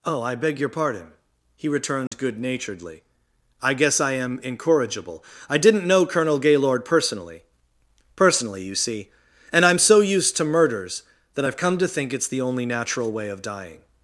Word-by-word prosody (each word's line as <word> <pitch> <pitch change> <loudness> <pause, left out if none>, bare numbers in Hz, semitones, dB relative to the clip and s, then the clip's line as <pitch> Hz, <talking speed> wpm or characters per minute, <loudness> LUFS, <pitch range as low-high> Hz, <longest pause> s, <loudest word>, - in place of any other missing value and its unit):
"Oh, - - -4
I 125 +1 -4
beg 145 +4 -3
your 145 -1 -2
pardon," 125 - -5 0.4
he - - -8
returned 140 -3 -4
good 125 -5 -5
naturedly, 105 -10 -8 0.6
"I 135 +1 +1
guess 145 +1 +3
I 135 -3 0
am 125 0 -5
incorrigible. 130 -1 -2 0.2
I 145 +1 +1
didn't 210 -1 +5
know 185 -1 +4
Colonel 155 -4 0
Gaylord 135 -3 +2
personally 85 - -1 0.7
personally, 120 - +2
you 95 +1 -11
see, 105 -2 -3 0.4
and 170 +2 +5
I'm 175 0 +6
so 215 +1 +8
used 190 -2 +2
to 165 - +1
murders 150 - 0 0.3
that 140 -1 -3
I've 130 - -2
come 180 +1 -1
to 185 0 +1
think 150 -7 -5
it's 135 - -2
the 130 +1 -5
only 125 -1 -3
natural 120 -1 -4
way 110 -2 -7
of 100 -1 -11
dying. 95 -7 -12
130 Hz, 175 wpm, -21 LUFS, 115-160 Hz, 0.7 s, so